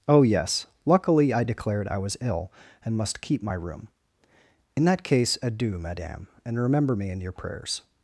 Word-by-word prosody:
"Oh, 145 -1 +9
yes; 110 -6 +2 0.2
luckily 160 -4 +5
I 120 0 +2
declared 105 -3 -3
I 100 - -3
was 100 +1 -4
ill 95 -7 -3 0.3
and 115 -1 -2
must 110 -2 -3
keep 145 -8 -2
my 105 -2 -3
room." 90 +5 -8 0.8
"In 150 +4 +3
that 185 0 +3
case, 125 -4 +3
adieu, 115 -5 -2
madame, 85 0 -9 0.2
and 115 0 -4
remember 130 +1 +2
me 100 -1 -4
in 95 +1 -7
your 90 0 -8
prayers." 85 - -6
110 Hz, 180 wpm, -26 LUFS, 95-135 Hz, 0.8 s, Oh